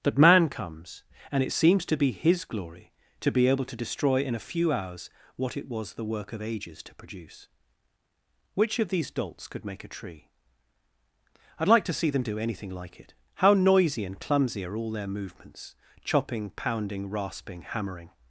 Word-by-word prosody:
That 145 - 0
man 170 +2 +9
comes, 90 - -10 0.3
and 135 -2 +2
it - - -4
seems 175 +2 +5
to 155 - 0
be 140 -2 +3
his 170 +6 +2
glory 90 -5 -9 0.3
to - - +2
be 125 -1 +4
able 135 0 +2
to 125 - -10
destroy 130 +3 0
in 130 -4 -3
a - - -5
few 170 +6 -1
hours 95 - -5 0.3
what 130 +2 -4
it 140 - -7
was 110 -5 -6
the 115 - -7
work 105 -2 -5
of 110 - -7
ages 105 -7 -7
to - - -17
produce. - - -15 1.1
Which 215 +4 +1
of 220 -5 +1
these 170 -7 -2
dolts - - -6
could - - -10
make - - -8
a - - -12
tree? 80 -4 -13 1.3
I'd - - -1
like 230 +1 +7
to 170 - -2
see 160 0 0
them 140 -3 0
do 105 -3 -4
anything 110 -3 -5
like 90 -1 -11
it. - - -21 0.2
How 195 +2 +7
noisy 185 - +4
and 95 +1 -10
clumsy 135 -9 0
are 95 +4 -7
all 115 0 -4
their 105 -2 -5
movements, 100 -1 -10 0.3
chopping, 105 -4 -1
pounding, 100 -1 -4
rasping, 95 -3 -7
hammering! 95 -6 -7
115 Hz, 185 wpm, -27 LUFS, 100-150 Hz, 1.3 s, man